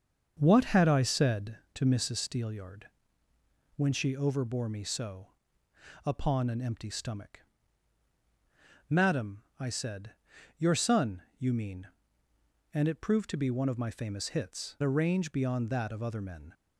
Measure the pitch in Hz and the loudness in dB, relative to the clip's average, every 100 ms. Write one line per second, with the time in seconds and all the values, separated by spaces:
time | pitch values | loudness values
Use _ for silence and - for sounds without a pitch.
0 | _ _ _ - 147 226 - 196 165 143 | _ _ _ 2 6 6 6 6 6 6
1 | 127 - 135 107 101 110 _ - 131 127 | 2 2 2 2 -6 -12 _ 0 2 2
2 | - 117 - 127 113 107 92 101 - _ | 0 -6 -4 -4 -4 -8 -12 -16 -20 _
3 | _ _ _ _ _ _ _ - 143 131 | _ _ _ _ _ _ _ 0 0 2
4 | 139 131 143 139 120 123 113 107 98 - | -2 0 0 0 -2 -2 -4 -4 -6 -6
5 | 113 95 98 _ _ _ _ _ - - | -6 -10 -18 _ _ _ _ _ -20 -8
6 | - - 156 131 123 117 123 110 107 - | -6 -2 0 0 0 -2 -4 -6 -8 -8
7 | - 104 92 - _ _ _ _ _ _ | -8 -8 -12 -20 _ _ _ _ _ _
8 | _ _ _ _ _ _ - - _ 165 | _ _ _ _ _ _ -20 -20 _ 2
9 | 190 143 104 101 _ _ 127 - 120 101 | 4 2 -4 -10 _ _ -6 -6 -8 -10
10 | 104 _ _ - - _ 165 165 - 240 | -14 _ _ -20 -20 _ 2 2 4 4
11 | 120 90 _ _ 127 120 104 92 98 _ | 2 -4 _ _ 0 0 -2 -8 -14 _
12 | _ _ _ _ _ _ _ 151 151 156 | _ _ _ _ _ _ _ 0 0 0
13 | - 214 202 151 135 120 135 120 117 - | 0 0 0 -2 -2 0 -2 -2 -4 -6
14 | 110 101 - 160 95 - - - 143 139 | -8 -6 -4 -4 -6 -10 -14 -4 0 2
15 | 165 185 160 139 131 127 113 127 107 107 | 2 0 -2 -2 -2 -2 -2 -2 -4 -6
16 | 117 110 95 82 76 - _ | -6 -6 -8 -10 -16 -20 _